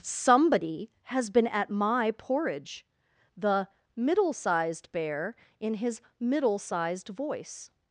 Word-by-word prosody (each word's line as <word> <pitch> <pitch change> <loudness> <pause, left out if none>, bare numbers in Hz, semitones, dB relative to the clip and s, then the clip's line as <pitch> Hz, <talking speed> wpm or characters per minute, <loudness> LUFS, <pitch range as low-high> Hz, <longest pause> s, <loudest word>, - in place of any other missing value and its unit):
"somebody 245 - +4 0.2
has 245 -4 -2
been 235 +2 +5
at 210 -2 -1
my 220 +3 +2
porridge!" 260 +7 -4 0.5
the 195 -2 +1 0.3
Middle 325 - +3
sized 165 - -1
Bear 160 +5 -4 0.2
in 220 0 -3
his 230 +1 -4 0.2
middle 245 -4 +1
sized 180 0 -4
voice. 275 +8 -8
220 Hz, 115 wpm, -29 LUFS, 185-250 Hz, 0.5 s, been